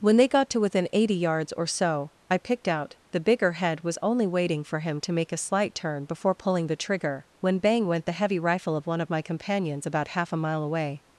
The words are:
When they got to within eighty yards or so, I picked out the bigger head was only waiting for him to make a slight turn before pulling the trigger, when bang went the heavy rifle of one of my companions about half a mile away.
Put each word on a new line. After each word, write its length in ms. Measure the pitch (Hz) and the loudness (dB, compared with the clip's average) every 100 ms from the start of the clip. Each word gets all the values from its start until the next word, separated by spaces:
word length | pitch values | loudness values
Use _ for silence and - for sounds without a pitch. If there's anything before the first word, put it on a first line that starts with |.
When 160 | 208 226 | 6 6
they 100 | 262 | 6
got 220 | 269 269 | 4 2
to 100 | 233 | 0
within 300 | 208 190 180 | 2 0 2
eighty 200 | 208 220 | 2 2
yards 400 | 185 170 160 160 | 2 0 0 -4
or 140 | - 165 | -4 -4
so, 420 | - 175 151 143 _ _ | 0 0 0 -6 _ _
I 120 | 185 | -2
picked 280 | - 247 - | 0 -4 -2
out 300 | 156 143 - _ | -2 -4 -14 _
the 80 | 175 | -2
bigger 320 | 165 240 185 | 2 4 2
head 300 | 165 180 160 | 2 -2 -2
was 180 | 170 165 | -4 -2
only 240 | 202 240 | 0 0
waiting 380 | 202 180 175 151 | 0 0 0 -2
for 160 | 151 156 | -2 -4
him 200 | 165 147 | -4 -4
to 120 | - | -2
make 180 | 170 165 | -2 -2
a 60 | 165 | -4
slight 380 | - 196 208 | -2 -2 -2
turn 300 | - 165 147 | -4 -6 -6
before 280 | 143 165 190 | -6 -2 0
pulling 320 | 185 196 185 | 0 0 0
the 100 | 160 | 0
trigger, 520 | 156 - 190 156 135 - _ | -4 -2 -2 -2 -6 -12 _
when 200 | 185 190 | 0 2
bang 260 | 208 233 | 4 2
went 220 | 196 170 170 | 2 0 -2
the 40 | |
heavy 280 | 170 202 185 | -2 0 0
rifle 360 | 170 180 - | 0 0 0
of 120 | 156 156 | -2 -2
one 120 | 165 | -2
of 120 | 165 | 0
my 100 | 160 | -2
companions 680 | 156 165 - 202 165 143 156 | -2 -6 -2 -2 -2 -4 -2
about 220 | 151 156 | -2 -2
half 220 | 185 175 | -4 -2
a 60 | 160 | -2
mile 260 | 156 156 | -2 -2
away. 400 | 151 160 147 139 _ | -2 -2 -4 -6 _